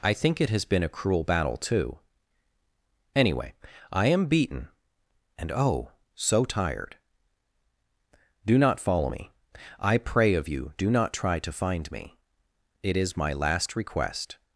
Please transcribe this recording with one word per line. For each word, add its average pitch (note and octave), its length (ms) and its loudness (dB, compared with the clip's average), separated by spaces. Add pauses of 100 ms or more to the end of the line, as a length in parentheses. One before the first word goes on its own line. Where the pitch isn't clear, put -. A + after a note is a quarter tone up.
I G#2+ 100 2
think D#3+ 280 0
it D3+ 80 2
has G#2+ 160 0
been F#2 160 2
a E2 80 0
cruel F#2 340 0
battle D#2 340 0
too. - 420 -2 (1160)
Anyway, D2+ 380 2 (400)
I G2 140 2
am F3+ 180 4
beaten, C#3+ 440 0 (680)
and D#2+ 140 -6
oh! G#2+ 400 0 (240)
so A2+ 280 2
tired. F2+ 540 -4 (1500)
"Do A2+ 120 6
not C3+ 220 4
follow E2 300 0
me. - 240 -8 (480)
I G#2 180 2
pray A2 380 2
of D#2 120 -2
you C#2 300 -6
do G2 140 0
not A#2 240 0
try F2 240 -2
to E2 120 -8
find F2 400 -4
me. - 280 -14 (640)
It F#2 120 0
is F#2 220 0
my D2 160 0
last D2+ 420 -2
request. - 600 -6 (180)